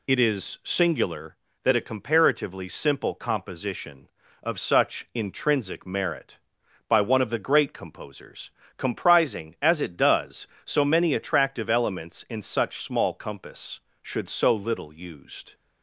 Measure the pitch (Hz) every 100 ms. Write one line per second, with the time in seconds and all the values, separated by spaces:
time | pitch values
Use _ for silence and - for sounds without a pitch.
0 | - 127 117 101 - - - - 175 143
1 | 98 80 80 _ _ _ 123 120 - 110
2 | - 160 156 117 98 95 92 - 151 143
3 | 101 87 123 110 - 85 98 92 - 67
4 | 71 _ _ _ 117 107 - 139 117 -
5 | - 120 104 - 151 147 95 85 92 98
6 | 92 69 - - _ _ _ _ _ 110
7 | 104 131 120 113 98 147 143 - 85 -
8 | 73 67 64 - - _ - - 131 117
9 | 175 175 151 101 80 - 147 165 120 87
10 | 139 95 73 - - - - 151 143 160
11 | 175 123 - 151 135 - 107 117 117 92
12 | 82 - - 113 - - 120 - - 123
13 | 98 - 110 104 76 - - - _ _
14 | - 117 95 - 135 110 104 113 78 78
15 | 87 76 67 - - _ _ _